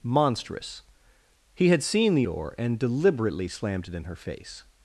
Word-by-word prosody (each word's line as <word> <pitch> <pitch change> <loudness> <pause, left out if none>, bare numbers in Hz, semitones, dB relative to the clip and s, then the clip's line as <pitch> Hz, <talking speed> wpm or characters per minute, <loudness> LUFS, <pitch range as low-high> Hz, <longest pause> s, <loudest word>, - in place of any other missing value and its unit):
Monstrous! 125 -3 -1 0.7
He 180 - +4
had 170 -6 +5
seen 215 -2 +3
the 130 -5 +3
door 120 - -4
and 120 0 -2
deliberately 120 - +1
slammed 95 -1 -6
it 90 - -10
in 85 - -9
her 85 -1 -11
face. - - -13
120 Hz, 160 wpm, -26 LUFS, 100-150 Hz, 0.7 s, had